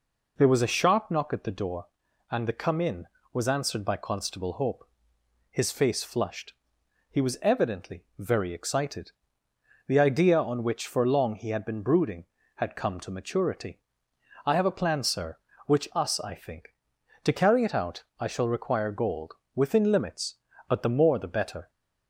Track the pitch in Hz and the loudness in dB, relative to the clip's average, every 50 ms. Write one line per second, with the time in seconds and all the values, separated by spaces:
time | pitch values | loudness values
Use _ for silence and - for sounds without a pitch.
0 | _ _ _ _ _ _ _ - 143 131 131 120 123 113 - - - 175 196 220 | _ _ _ _ _ _ _ 4 6 6 6 4 2 0 0 2 4 4 4 4
1 | - - 170 151 143 - - 113 - 113 98 - 104 90 87 87 - _ _ _ | 2 0 -2 -2 -2 -2 -6 -6 -6 -8 -6 -4 -4 -4 -4 -6 -10 _ _ _
2 | _ _ _ _ _ _ - 120 120 147 147 - - 165 160 160 175 160 98 87 | _ _ _ _ _ _ -4 -2 -2 -2 -4 -2 -2 -2 0 0 -2 -2 -4 -6
3 | 85 _ _ _ _ _ _ 127 113 123 135 139 131 - - 113 101 107 101 - | -12 _ _ _ _ _ _ -2 0 0 0 0 -2 -4 -4 -4 -2 -2 -4 -4
4 | - - 107 98 - - - 98 92 92 - - 139 117 95 _ - _ _ _ | -4 -6 -6 -6 -6 -8 -8 -6 -6 -6 -4 -2 -4 -4 -4 _ -16 _ _ _
5 | _ _ _ _ _ _ _ _ _ _ _ - 123 - - - 143 123 107 - | _ _ _ _ _ _ _ _ _ _ _ -4 -4 -4 0 0 0 0 2 -2
6 | - - - 123 107 90 - - - - _ _ _ _ _ _ _ _ _ _ | -8 -4 -2 -2 -2 -2 -4 -14 -16 -16 _ _ _ _ _ _ _ _ _ _
7 | _ _ _ 143 135 127 123 - - 196 254 254 180 123 104 90 - - 90 87 | _ _ _ 0 0 0 -2 0 0 0 2 2 0 -2 -2 -8 -8 -14 -14 -14
8 | _ _ _ - 101 90 120 110 95 87 87 85 - - - 135 147 139 - 90 | _ _ _ -12 -2 0 0 0 2 -2 -6 -6 -8 -4 -2 -2 -2 -2 -6 -12
9 | 85 - _ _ _ _ _ _ _ _ _ _ _ _ _ _ _ - 131 143 | -12 -12 _ _ _ _ _ _ _ _ _ _ _ _ _ _ _ 2 4 6
10 | 147 143 127 139 180 180 170 160 127 120 123 123 113 117 113 - - - - 131 | 6 4 4 4 6 6 6 4 2 0 -4 -2 0 -2 -2 -2 -6 -4 0 2
11 | 120 123 139 143 131 113 107 95 117 110 110 110 104 - 110 110 98 117 151 185 | 2 4 4 2 2 0 -2 -4 -4 -4 -4 -4 -4 -4 -6 -4 0 2 4 4
12 | 160 113 90 85 87 _ _ _ _ _ _ - 113 107 - - - 107 92 87 | 4 0 -4 -10 -14 _ _ _ _ _ _ -6 -6 -4 -4 -4 -4 -4 -4 -4
13 | - - 95 95 - - - 185 185 151 101 - - 98 - _ _ _ _ _ | -10 -10 -10 -10 -10 -4 -2 0 0 0 -2 -4 -8 -12 -12 _ _ _ _ _
14 | _ _ _ _ _ _ - - - 143 147 175 185 190 185 - 185 165 156 143 | _ _ _ _ _ _ -20 -4 0 2 2 4 2 0 0 0 0 0 0 0
15 | 120 - - 101 87 80 80 _ _ _ _ - - - 147 147 - - - 170 | -2 -2 -2 -2 -6 -8 -10 _ _ _ _ -18 2 2 2 2 2 -2 -2 -2
16 | 156 - - - - 107 110 - - - 82 80 _ - _ _ _ _ _ _ | -2 0 -2 -6 -6 -10 -12 -12 -12 -14 -14 -14 _ -20 _ _ _ _ _ _
17 | _ _ _ _ _ - 147 - 185 202 233 254 233 - - 113 90 87 - - | _ _ _ _ _ -2 2 4 4 6 6 4 2 0 0 -2 -2 -2 -6 -12
18 | _ _ _ _ 117 113 - - 123 117 120 113 - - 127 110 107 110 104 - | _ _ _ _ -6 -6 -2 -2 0 0 0 -4 -2 -2 -2 0 0 -2 -2 -2
19 | 123 104 85 78 78 - - _ _ _ _ 127 139 139 - 220 208 208 208 185 | -2 -2 -2 -4 -8 -12 -16 _ _ _ _ -2 0 2 4 2 4 4 2 2
20 | 110 82 - - - - - _ _ _ _ - - _ 123 113 - 117 120 135 | 0 -2 -8 -8 -10 -10 -10 _ _ _ _ -20 -2 _ -2 0 0 0 4 4
21 | 160 165 139 104 95 90 - 110 98 - - 87 85 _ _ _ _ _ _ _ | 4 4 4 2 -4 -4 -2 -4 -4 -2 -6 -14 -14 _ _ _ _ _ _ _
22 | _ | _